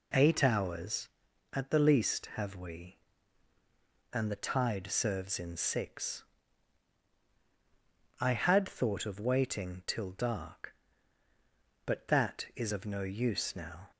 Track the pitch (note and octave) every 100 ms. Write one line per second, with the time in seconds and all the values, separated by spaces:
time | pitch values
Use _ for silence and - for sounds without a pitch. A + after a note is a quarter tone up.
0 | _ C3+ D3 D#3 C3 A2 F#2 E2+ F#2+ -
1 | - _ _ _ _ C3+ C3 D#3 D3 C3+
2 | - - - - G2+ F#2+ F2+ E2 F2+ _
3 | _ _ _ _ _ _ _ _ _ _
4 | _ A#2 G#2+ G#2 - C3 B2 G2+ F#2 -
5 | G#2+ F#2+ F#2+ - F2 F2 - B2 G2+ -
6 | - - - _ _ _ _ _ _ _
7 | _ _ _ _ _ _ _ _ _ _
8 | _ - B2+ A#2+ - F#3+ F#3+ - A#2 G2
9 | G#2+ F#2+ A2+ C3 C3 - F#2 F2+ - -
10 | F#2+ F#2 B2 G#2 D#2 - - _ _ _
11 | _ _ _ _ _ _ _ _ - A2+
12 | - D3 A2+ - - - A2+ G2+ G#2+ G2+
13 | F#2+ G#2 B2 F#2+ - F2+ E2+ F2 F#2+